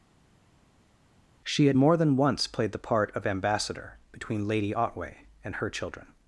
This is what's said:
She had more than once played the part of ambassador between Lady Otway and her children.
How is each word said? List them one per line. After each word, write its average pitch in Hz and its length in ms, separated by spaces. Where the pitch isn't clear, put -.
She - 220
had 135 120
more 143 220
than 151 200
once 135 300
played 110 240
the 104 80
part 107 380
of 107 80
ambassador 104 720
between 104 360
Lady 107 280
Otway - 540
and 104 120
her 107 140
children. - 400